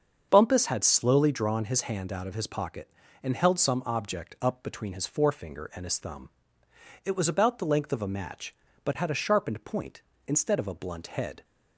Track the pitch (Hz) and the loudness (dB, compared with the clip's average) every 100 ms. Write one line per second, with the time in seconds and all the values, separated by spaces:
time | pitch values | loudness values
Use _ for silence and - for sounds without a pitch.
0 | _ _ _ 196 226 262 - 113 - - | _ _ _ 6 8 4 2 0 2 2
1 | 120 139 151 131 107 110 104 127 - 101 | 4 6 4 2 0 0 -2 -4 -2 -6
2 | 92 95 95 101 110 - 87 90 - _ | -4 -6 -6 -6 -6 -6 -6 -8 -16 _
3 | _ - 131 123 180 180 - 127 123 117 | _ -8 -4 4 4 4 2 0 -2 -4
4 | 104 - 80 - 127 127 - - 104 90 | -4 -8 -10 -2 -2 0 -12 -8 -8 -6
5 | - - 147 - 80 71 76 - 90 - | -6 2 0 0 -12 -10 -10 -10 -8 -6
6 | 92 71 67 _ _ _ _ _ - - | -8 -12 -16 _ _ _ _ _ -20 -10
7 | - 185 165 160 226 240 160 151 143 123 | -6 0 0 4 2 2 0 0 0 -2
8 | 101 98 95 - - _ _ _ - - | -2 -4 -6 -8 -14 _ _ _ -6 -2
9 | 170 135 - 208 - 107 - 208 - - | -2 -2 2 2 2 -8 -6 -6 -6 -14
10 | _ _ - 143 - 202 101 90 92 82 | _ _ -4 -2 0 0 -2 -6 -8 -8
11 | - - 92 - _ _ _ | -8 -6 -6 -8 _ _ _